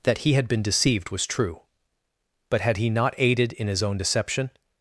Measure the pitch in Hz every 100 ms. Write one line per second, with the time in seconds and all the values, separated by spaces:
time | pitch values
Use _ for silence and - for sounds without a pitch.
0 | - 113 156 135 117 113 104 - 139 110
1 | - 95 - - 101 80 _ _ _ _
2 | _ _ _ _ _ 113 110 98 113 113
3 | 127 - 127 123 120 - 107 98 104 98
4 | 95 117 - - 131 _ _ _